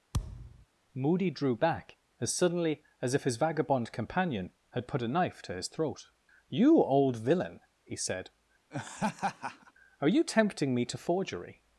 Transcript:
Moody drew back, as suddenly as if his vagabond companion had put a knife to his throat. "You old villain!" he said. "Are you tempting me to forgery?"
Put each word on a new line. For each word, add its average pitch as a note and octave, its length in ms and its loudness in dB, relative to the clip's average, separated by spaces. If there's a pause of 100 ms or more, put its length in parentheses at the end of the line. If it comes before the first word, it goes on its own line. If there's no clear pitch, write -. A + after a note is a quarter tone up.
(920)
Moody E3+ 380 2
drew C3 240 0
back, C#3 400 -2 (240)
as A#2 140 -2
suddenly E3+ 500 2 (180)
as B2+ 140 0
if C#3+ 80 0
his B2 140 0
vagabond D3 560 0
companion A2+ 580 -2 (200)
had A#2+ 180 -6
put C3 140 -2
a A#2 40 -2
knife C3+ 360 -2
to F#2 120 -8
his F#2 140 -8
throat. - 400 -6 (400)
"You C4+ 340 6
old C3+ 320 4
villain!" A2 460 0 (240)
he - 100 -10
said. - 360 -6 (1700)
"Are C#3 60 2
you C#4+ 160 4
tempting F#3 500 0
me A#2+ 120 2
to - 120 -8
forgery?" E3+ 680 -4 (160)